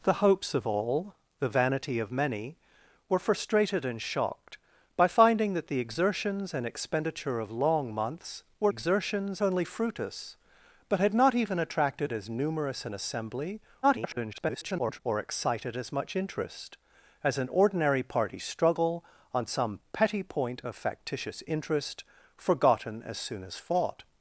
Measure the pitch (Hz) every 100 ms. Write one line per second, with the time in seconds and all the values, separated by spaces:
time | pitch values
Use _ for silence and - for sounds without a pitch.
0 | - 180 202 190 - 135 110 104 117 143
1 | 202 - _ _ 131 127 127 135 - 117
2 | 107 127 143 107 117 165 _ _ _ _
3 | _ 185 - 202 - 214 214 185 127 113
4 | - - 117 - - - _ _ _ -
5 | 185 - 226 226 208 175 - 135 117 113
6 | 190 190 208 196 190 143 120 - - 156
7 | 156 156 143 117 104 113 147 160 127 107
8 | 113 165 - - _ _ 208 - 160 196
9 | - 208 196 185 202 185 165 - 226 -
10 | 101 - - - _ _ - _ _ 185
11 | 202 220 269 240 214 180 165 - 143 -
12 | 143 113 101 113 151 160 143 127 117 101
13 | - 120 110 123 160 214 _ _ 277 277
14 | - - 110 - 160 - - 180 117 -
15 | 120 107 - - 139 117 127 117 120 139
16 | - 180 190 - 92 - - - _ _
17 | _ _ 143 135 127 180 202 190 151 135
18 | 127 123 104 - - - 165 160 165 170
19 | _ _ _ 127 113 - 117 95 _ -
20 | 220 208 185 156 123 123 123 - - -
21 | - 127 117 - - 156 - 151 - -
22 | - _ _ _ - 151 139 117 - 110
23 | 113 107 - 104 92 - - 175 135 -
24 | - _